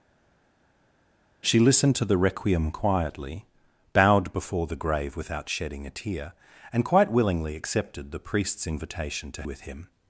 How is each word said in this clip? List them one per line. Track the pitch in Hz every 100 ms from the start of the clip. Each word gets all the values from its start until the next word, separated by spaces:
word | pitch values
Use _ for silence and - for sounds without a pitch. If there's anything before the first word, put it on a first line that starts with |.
| _ _ _ _ _ _ _ _ _ _ _ _ _ _
She | - 113
listened | 120 131 143 131
to | 101
the | 95
requiem | 92 - 104 87 80
quietly, | - 104 95 78 - 69 90 _ _ _ _ _
bowed | 101 98 101 92
before | 95 - 90 80
the | 73
grave | 80 76 71
without | 76 76 78 -
shedding | - 78 71 71
a |
tear, | - 104 82 71 _ _ - -
and | 117 120
quite | 185 202
willingly | 120 107 85 78
accepted | 78 - 110 - - 71
the | 76 -
priest's | 104 92 - 85
invitation | 78 80 - 76 - 73
to | 67
with | 71 67
him. | - 69 90 _